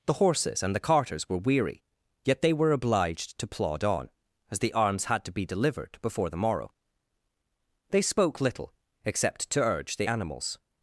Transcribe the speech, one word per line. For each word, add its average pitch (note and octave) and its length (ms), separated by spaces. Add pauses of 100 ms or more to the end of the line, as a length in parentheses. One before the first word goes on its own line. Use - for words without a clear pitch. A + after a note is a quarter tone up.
The D#3 60
horses - 500
and F#2+ 120
the G#2 40
carters C#3 500
were F#2 80
weary, A2 460 (420)
yet C3 160
they E3 120
were D#3 180
obliged G#2+ 680
to A2+ 100
plod D#2 360
on, F2+ 260 (400)
as G2 100
the A#2 140
arms G2+ 320
had A2+ 200
to F#2+ 60
be G2 140
delivered G2 560
before F2+ 280
the D#2+ 80
morrow. F#2+ 340 (1200)
They G3 100
spoke F#3+ 400
little, - 320 (320)
except - 460
to C#3+ 120
urge F2 340
the G2+ 100
animals. G2 540 (240)